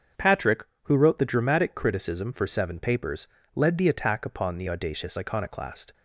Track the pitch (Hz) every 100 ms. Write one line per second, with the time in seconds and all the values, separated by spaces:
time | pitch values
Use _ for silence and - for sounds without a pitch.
0 | _ - 190 190 - 110 - _ - 143
1 | 151 - 131 123 123 156 175 - 120 92
2 | - 85 107 - 95 - 90 85 - 120
3 | 71 73 - _ _ - 151 175 180 -
4 | 113 107 - - 92 87 90 87 82 78
5 | 87 101 95 110 95 - 65 - - _